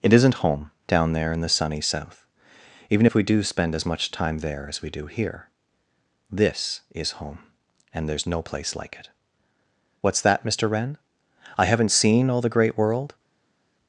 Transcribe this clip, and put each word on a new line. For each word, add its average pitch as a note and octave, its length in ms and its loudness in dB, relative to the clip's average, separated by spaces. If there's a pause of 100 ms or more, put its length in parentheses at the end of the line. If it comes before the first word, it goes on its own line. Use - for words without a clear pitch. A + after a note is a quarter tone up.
It G#2 100 8
isn't A#2+ 220 8
home D2+ 360 -2 (160)
down E2 260 2
there D#2+ 180 0
in E2 100 -2
the E2 80 -4
sunny D#2 320 -2
South, - 440 -8 (640)
even G#2+ 160 4
if A#2+ 120 4
we G#2+ 80 4
do G#2+ 200 2
spend E2 320 -2
as D#2+ 100 -4
much E2+ 260 -4
time D#2+ 280 -4
there D2 300 -6
as - 120 -12
we D#2 100 -10
do D2 160 -10
here. - 420 -8 (840)
THIS F#2+ 500 0 (140)
is D#2+ 180 -6
home, D2+ 260 -14 (540)
and D#2+ 160 -4
there's D2+ 180 -4
no E2+ 140 -2
place - 340 -10
like - 240 -12
it! - 100 -20 (920)
What's G2 200 0
that, G2+ 240 2
Mister A2 240 -2
Wren? A#2 280 -4 (600)
I F#2+ 80 4
haven't A2 260 2
seen A#2+ 400 4
all B2 100 0
the A#2+ 80 0
Great A2+ 280 0
World? A#2 380 -2 (720)